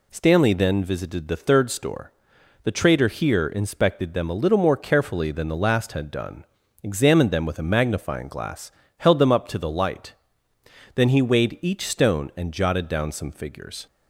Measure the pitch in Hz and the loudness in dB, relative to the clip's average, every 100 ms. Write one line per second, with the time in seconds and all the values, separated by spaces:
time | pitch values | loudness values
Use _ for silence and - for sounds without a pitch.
0 | _ - 165 175 131 92 92 98 92 90 | _ 0 4 6 6 4 2 2 0 -4
1 | 87 87 78 85 - 139 123 - 67 - | -4 -8 -6 -4 2 2 2 -6 -8 -10
2 | - _ _ _ _ _ - - 170 156 | -16 _ _ _ _ _ -8 0 2 4
3 | 117 - 156 101 78 - 104 - 101 - | 2 0 0 0 0 -4 -6 0 0 0
4 | 87 87 85 90 175 214 170 139 - 147 | -6 -4 -4 -2 0 2 2 0 0 0
5 | - 90 78 76 78 80 104 113 - 80 | 0 -4 -4 -4 -6 -2 0 0 -4 -10
6 | 76 71 50 50 - _ _ _ 104 98 | -8 -10 -10 -14 -20 _ _ _ -10 2
7 | 139 165 117 82 80 80 80 107 127 101 | 4 6 4 0 -2 -4 -2 0 0 -2
8 | - 65 67 65 55 - - _ _ _ | -4 -8 -8 -10 -10 -12 -20 _ _ _
9 | 170 156 135 120 - 101 80 80 92 - | 2 4 4 4 0 -6 -6 -2 -4 -6
10 | - _ _ _ _ _ _ - - - | -16 _ _ _ _ _ _ -20 -10 0
11 | 123 139 123 120 117 - 175 202 - - | 2 4 4 2 2 -2 -6 -4 -8 2
12 | 123 78 69 - 87 80 92 92 80 80 | 2 2 -4 -8 -8 -2 0 0 -2 -4
13 | 76 - 73 - 76 - - - - _ | -4 -6 -12 -10 -14 -12 -16 -18 -20 _